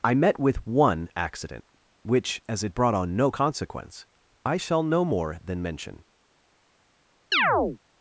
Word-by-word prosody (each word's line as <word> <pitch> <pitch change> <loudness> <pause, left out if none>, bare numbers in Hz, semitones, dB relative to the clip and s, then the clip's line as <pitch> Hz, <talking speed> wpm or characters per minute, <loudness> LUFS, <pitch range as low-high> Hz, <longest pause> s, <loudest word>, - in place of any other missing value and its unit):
I 115 +2 +4
met 175 +8 +4
with 135 -2 +1
one 110 - +3
accident - - -6 0.4
which, 125 +3 0
as 110 -2 -3
it 105 -4 -4
brought 120 -1 +2
on 90 -2 -2
no 135 +5 +3
consequence, 140 +2 -4 0.4
I 165 - +1
shall 160 -3 0
no 165 +3 +2
more 85 - -3
than 90 -1 -6
mention. 85 -4 -9
120 Hz, 135 wpm, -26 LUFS, 90-145 Hz, 0.4 s, I